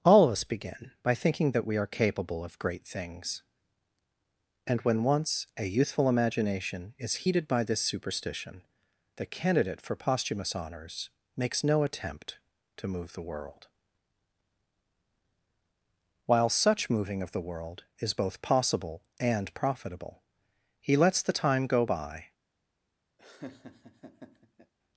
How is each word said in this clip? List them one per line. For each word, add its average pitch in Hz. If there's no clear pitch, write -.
All 196
of 131
us 98
begin -
by 123
thinking 151
that 120
we 107
are 104
capable 90
of 85
great 90
things; 87
and 117
when 113
once 147
a 110
youthful 131
imagination 104
is -
heated 175
by 120
this 110
superstition, 90
the -
candidate 143
for -
posthumous 120
honors 82
makes 127
no 151
attempt -
to -
move 87
the 85
world 73
while 117
such -
moving 101
of 92
the 98
world 85
is 110
both 95
possible 95
and 113
profitable; -
he 139
lets 170
the -
time 131
go 123
by. 78